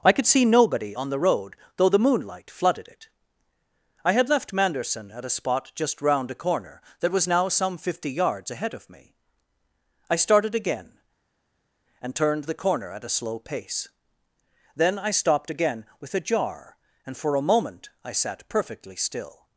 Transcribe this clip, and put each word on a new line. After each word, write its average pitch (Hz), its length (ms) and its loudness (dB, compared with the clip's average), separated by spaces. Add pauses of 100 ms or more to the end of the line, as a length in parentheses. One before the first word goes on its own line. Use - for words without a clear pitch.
I 180 80 8
could 214 140 2
see 262 200 6
nobody 147 500 4
on 135 160 -6
the 139 100 -4
road, 131 380 0 (200)
though 185 140 4
the 196 80 4
moonlight 165 520 0
flooded - 380 -2
it. - 200 -20 (960)
I 175 80 4
had 247 180 2
left 277 240 0
Manderson 135 560 -2
at 120 160 -12
a 123 40 -8
spot 127 440 -2
just - 260 -6
round 139 300 2
a 127 60 -8
corner 131 460 -4 (180)
that 170 120 0
was 180 140 0
now 180 220 2
some 185 300 -2
fifty 160 340 -6
yards 131 380 -2
ahead 160 240 -6
of - 140 -16
me. 69 260 -20 (960)
I 170 60 2
started 208 380 2
again, 151 440 -4 (1040)
and 127 120 -8
turned 151 300 0
the 156 100 -6
corner 131 380 -2
at 107 120 -12
a 117 60 -12
slow 113 300 -4
pace. - 480 -8 (880)
Then 180 220 2
I 202 120 -4
stopped 156 400 0
again 139 360 -2 (140)
with - 140 -12
a 190 60 0
jar, 127 560 -4 (300)
and 131 100 -10
for 147 200 -2
a 139 60 2
moment 151 480 0 (140)
I 123 80 -8
sat - 380 -6
perfectly 104 460 -4
still. - 480 -8 (120)